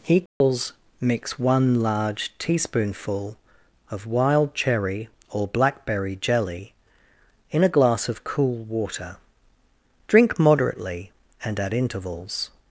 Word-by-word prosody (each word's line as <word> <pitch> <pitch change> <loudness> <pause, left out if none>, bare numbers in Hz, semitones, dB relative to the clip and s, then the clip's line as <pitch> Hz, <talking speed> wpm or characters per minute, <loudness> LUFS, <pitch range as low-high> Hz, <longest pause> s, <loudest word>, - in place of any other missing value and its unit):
Equals 140 -8 +2 0.3
Mix 120 -2 -1
one 130 -1 +3
large 110 -1 -2
teaspoonful 105 -10 -2 0.5
of 105 +2 -9
wild 145 +5 +2
cherry 110 -3 -1 0.2
or 105 0 -3
blackberry 110 -5 0
jelly 100 -3 -2 0.8
in 155 +4 +3
a 190 - +6
glass 125 -8 +3
of 115 - -6
cool 125 -5 -1
water; 110 -2 -6 0.9
drink 220 -2 +6
moderately, 125 - +2 0.3
and 105 -1 -4
at 100 -1 -3
intervals. 95 -7 -4
115 Hz, 105 wpm, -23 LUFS, 100-130 Hz, 0.9 s, a